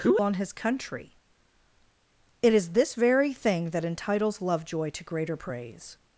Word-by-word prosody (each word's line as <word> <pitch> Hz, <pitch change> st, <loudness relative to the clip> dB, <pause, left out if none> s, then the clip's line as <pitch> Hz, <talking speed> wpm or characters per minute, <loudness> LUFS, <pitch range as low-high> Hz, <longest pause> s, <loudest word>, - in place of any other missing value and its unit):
Who -, -, +5 dB
on 205 Hz, 0 st, +2 dB
his 195 Hz, -1 st, -4 dB
country? 235 Hz, +4 st, -5 dB, 1.3 s
It 235 Hz, -2 st, +7 dB
is 185 Hz, -6 st, +3 dB
this 250 Hz, -, +3 dB
very 255 Hz, +4 st, +4 dB
thing 190 Hz, -10 st, 0 dB
that 170 Hz, 0 st, -2 dB
entitles 205 Hz, +4 st, -1 dB
Lovejoy 165 Hz, -3 st, -2 dB
to 175 Hz, -, -9 dB
greater 160 Hz, -1 st, -4 dB
praise. 120 Hz, -5 st, -11 dB
190 Hz, 145 wpm, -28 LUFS, 165-225 Hz, 1.3 s, It